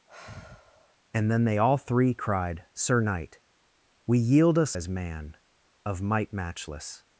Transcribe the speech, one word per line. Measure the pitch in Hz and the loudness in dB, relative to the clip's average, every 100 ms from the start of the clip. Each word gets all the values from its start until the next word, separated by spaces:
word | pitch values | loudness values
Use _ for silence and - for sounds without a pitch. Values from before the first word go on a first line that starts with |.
| _ - - - - - _ _ _ _ _ | _ -20 -18 -18 -18 -20 _ _ _ _ _
And | 113 107 | -2 2
then | 113 | 2
they | 117 104 | 2 4
all | 113 139 | 2 2
three | - 120 127 | 2 2 4
cried, | 117 - 98 87 85 - | 2 -2 -2 -2 -6 -12
Sir | - - 120 | -8 0 2
Knight, | 107 90 71 - _ _ _ _ _ _ - | 2 -2 -8 -16 _ _ _ _ _ _ 0
we | 120 | 2
yield | 117 143 165 165 | 4 6 6 4
us | 147 | 0
as | 90 85 | -4 -6
man | 92 87 80 76 - _ _ _ _ | -6 -6 -8 -12 -16 _ _ _ _
of | 104 92 | -8 -6
might | 101 110 104 | -2 -2 -2
matchless. | 101 87 - - 76 - - _ | -6 -8 -8 -12 -12 -14 -18 _